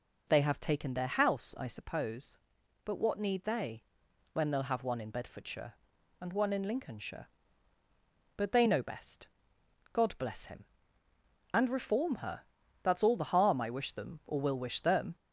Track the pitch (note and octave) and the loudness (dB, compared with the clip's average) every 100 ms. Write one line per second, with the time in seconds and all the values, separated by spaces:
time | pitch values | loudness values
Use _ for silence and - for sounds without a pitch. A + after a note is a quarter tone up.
0 | _ _ _ D3+ D3 C#3+ - D3 C#3 B2+ | _ _ _ 4 4 0 0 0 0 -2
1 | B2+ - C#4 C#3 - - B2+ - - E3 | -2 2 2 2 -2 -2 -4 -6 -4 -2
2 | A#2+ A#2 - - _ _ _ _ - - | -2 -2 -6 -6 _ _ _ _ -6 0
3 | A3 F#3+ G#3 F#3+ G#3+ A#3 C3+ A2+ _ _ | 0 0 -2 0 -2 -2 -4 -6 _ _
4 | _ _ _ D3+ D3+ C#3+ C3 B2+ B2 A#2 | _ _ _ -2 0 0 0 -2 -2 -2
5 | G#2+ A#2+ - - - - A2+ - _ _ | -2 -6 -6 -12 -10 -10 -10 -14 _ _
6 | _ _ F3+ F#3+ G3+ G3+ G3 B3+ - G#2+ | _ _ -6 -2 0 0 -2 -6 -8 -12
7 | - - - _ _ _ _ _ _ _ | -12 -12 -16 _ _ _ _ _ _ _
8 | _ _ _ - G3+ B3 A#3 D#3 - - | _ _ _ -4 2 6 6 4 0 -10
9 | - - - _ _ _ _ _ _ - | -12 -14 -16 _ _ _ _ _ _ 0
10 | A3+ - B2 - - - - _ _ _ | 0 0 -6 -2 -6 -6 -18 _ _ _
11 | _ _ _ _ _ G#3 B3 C4 - A3 | _ _ _ _ _ 2 2 0 0 0
12 | E4+ A#3 G#2+ E2 _ _ _ _ - F3+ | 2 -2 -4 -8 _ _ _ _ 0 4
13 | G#3+ A3+ D3+ F3+ G3+ C#3 A#2 B2 - - | 4 4 2 4 6 4 0 -4 -6 -6
14 | A2 D#3 - C#3+ C#3 C3+ B2 - E3 F3+ | -10 -12 -4 0 0 -2 -2 0 2 2
15 | C#3+ E3+ _ | 0 -10 _